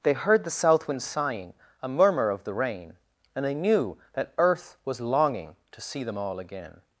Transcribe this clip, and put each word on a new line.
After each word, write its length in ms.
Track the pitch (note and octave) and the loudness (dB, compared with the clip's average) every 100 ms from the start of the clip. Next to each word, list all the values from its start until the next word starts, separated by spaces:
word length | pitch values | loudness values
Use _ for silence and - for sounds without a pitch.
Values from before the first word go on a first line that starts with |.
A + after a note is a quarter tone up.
They 100 | D3+ | 2
heard 300 | C3+ G3 G#3+ | 0 4 2
the 60 | E3+ | 2
South 380 | - E3 D#3+ - | 2 6 6 4
wind 140 | C3+ | -6
sighing 520 | - D3+ C#3+ A2 F2+ - _ _ | -6 -4 -4 -4 -10 -18 _ _
A 60 | C3 | -6
murmur 420 | C#3 G3 D#3+ G#2+ | 4 4 4 0
of 140 | G2 | 0
the 100 | G#2+ | -4
rain; 400 | G2+ B2+ G2 E2+ F#2 _ _ _ | -4 -4 -6 -14 -20 _ _ _
And 100 | C3+ | -6
they 80 | C#3 | -4
knew 440 | C#3+ F#3+ G#3+ A2 - _ | -2 2 2 0 -8 _
that 200 | - - - | -8 -6 2
Earth 400 | F3 F3+ - - | 2 2 -6 -12
was 140 | - B2+ | -10 -6
longing 560 | A#2+ C3+ D3+ A2+ D#2 - _ | -2 2 2 0 -12 -20 _
To 100 | - | -16
see 220 | - C#3+ | -12 -8
them 140 | A#2 G2+ | -6 -6
all 220 | G2+ F#2 | -6 -6
again. 420 | F#2 F#2+ D#2+ E2 _ _ | -10 -12 -14 -18 _ _